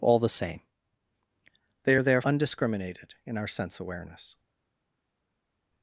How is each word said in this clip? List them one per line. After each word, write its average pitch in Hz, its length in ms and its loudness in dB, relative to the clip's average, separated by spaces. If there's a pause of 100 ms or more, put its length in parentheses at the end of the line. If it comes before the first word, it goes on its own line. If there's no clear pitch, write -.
All 120 160 6
the 113 120 2
same 82 320 -2 (1200)
they 135 120 4
are 131 100 4
there 127 180 4
undiscriminated 117 920 -2 (100)
in 110 120 -6
our 104 100 -4
sense - 320 -6
awareness. 87 580 -10 (1400)